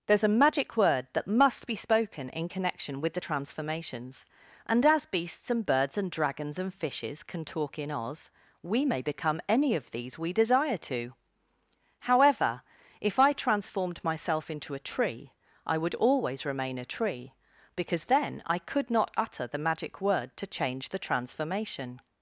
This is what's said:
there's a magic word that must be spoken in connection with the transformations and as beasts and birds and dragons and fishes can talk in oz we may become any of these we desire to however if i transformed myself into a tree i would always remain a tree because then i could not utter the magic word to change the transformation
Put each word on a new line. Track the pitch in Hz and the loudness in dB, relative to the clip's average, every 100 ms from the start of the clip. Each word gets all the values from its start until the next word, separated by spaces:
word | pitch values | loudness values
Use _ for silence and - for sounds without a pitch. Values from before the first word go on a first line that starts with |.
| - | 4
there's | 208 | 4
a | 208 220 | 6 6
magic | 294 302 - | 6 4 -2
word | - 185 131 131 | 2 4 4 0
that | - - | -4 0
must | 220 277 - - | 4 4 2 -8
be | |
spoken | 214 - 226 220 - 127 | -8 2 2 2 -6 -6
in | - 170 | -6 -4
connection | 185 180 - - 139 | -2 -2 -4 -6 -2
with | 160 | -2
the | 170 | -4
transformations | - 147 143 - 151 160 - 117 127 - - _ - - - | -4 -4 -4 -6 -6 -6 -6 -8 -10 -14 -20 _ -20 -18 0
and | 233 | 4
as | 285 311 - | 6 4 0
beasts | 180 170 - - | -4 -4 -8 -2
and | 240 | -2
birds | 196 131 135 - | 2 2 2 -2
and | 190 | -4
dragons | - 147 - 147 147 | 0 -2 -2 -6 -4
and | 185 | -6
fishes | - 196 - 110 147 | -4 -6 -4 -8 -8
can | - 170 156 | -8 -8 -6
talk | 165 147 - | -4 -4 -4
in | 147 | -4
oz | 143 113 160 - _ _ _ | -4 -4 -8 -12 _ _ _
we | 170 233 | -2 0
may | 294 135 | 2 0
become | 131 - 160 160 - | -2 0 0 0 2
any | 240 294 | 2 4
of | 175 - | 0 -2
these | 123 123 - | -8 -6 -4
we | 165 | 0
desire | 180 220 254 302 202 | 2 4 4 4 -2
to | - 127 120 - _ _ _ _ _ _ _ _ | -2 -4 -4 -10 _ _ _ _ _ _ _ _
however | - 247 285 262 131 120 _ _ _ _ | 2 6 6 6 0 -2 _ _ _ _
if | 208 - | -2 4
i | 277 | 4
transformed | 277 - 208 - 202 185 175 | 4 0 0 0 -2 -2 -2
myself | 165 160 - 156 - | -4 -2 0 -2 -2
into | 151 - | -8 -6
a | 135 | -8
tree | - - 214 117 139 _ _ _ - | -6 -2 -2 -2 -14 _ _ _ -2
i | 160 | 0
would | 165 | 0
always | - 240 277 147 135 | 2 4 4 0 -2
remain | 151 135 131 127 | -4 -2 -4 -4
a | 123 | -8
tree | - 220 123 127 _ _ _ _ | -4 -4 -4 -12 _ _ _ _
because | - 170 165 | -6 -2 -2
then | - 277 156 139 - | 4 2 2 -8 -2
i | 175 | -2
could | - 285 269 | 0 -2 2
not | 233 - | 0 2
utter | - 165 - | -2 -4 -4
the | 123 147 | -6 -2
magic | 156 160 - - | -2 -2 -6 -2
word | 196 170 120 - | 0 0 -2 -8
to | 190 | -8
change | - 139 131 - | -4 -4 -2 -6
the | 143 | -6
transformation | - 131 123 - 156 196 220 - 127 127 _ _ | -2 -2 -2 -6 -4 -4 -6 -8 -10 -12 _ _